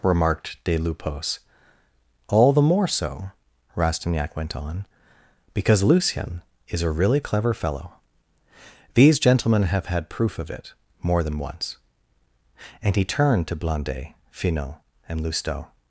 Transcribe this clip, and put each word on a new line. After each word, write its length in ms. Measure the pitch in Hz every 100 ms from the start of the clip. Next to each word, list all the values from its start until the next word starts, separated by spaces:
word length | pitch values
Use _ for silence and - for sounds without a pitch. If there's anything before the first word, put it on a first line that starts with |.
remarked 600 | 95 87 82 78 - -
des 140 | - 82
Lupeaulx. 600 | 82 80 - 73 - - _ _ _ _ _ _ _ _ -
"All 260 | 107 127
the 80 | 139
more 260 | 147 185 190
so," 440 | - 82 - 95 _ _ _ _
Rastignac 600 | - 82 82 87 82 73
went 200 | - 78
on, 300 | 69 73 85 101 _ _ _ _ _ _
"because 300 | 107 - 104
Lucien 580 | 101 180 - - - 85 _ _ -
is 120 | 85
a 100 | 82
really 280 | 78 98 139
clever 340 | - 107 117
fellow. 400 | 113 80 69 78 - _ _ _ _ _ - - - _
These 260 | - 143 147
gentlemen 440 | 127 127 - 107
have 240 | 95 98 -
had 220 | 87 80
proof 280 | - 113 -
of 120 | 80
it 240 | 60 - _ _ _
more 220 | 87 87
than 160 | 78 73
once," 380 | 71 - - - _ _ _ _ _ _ _ _ - -
and 140 | 104
he 80 | 98
turned 440 | 95 - 143 107 82
to 80 |
Blondet, 580 | 80 82 78 71 65 69 _ _
Finot, 460 | - 92 80 69 69 _ _ -
and 120 | 80
Lousteau. 500 | 80 - 80 71 69 _ _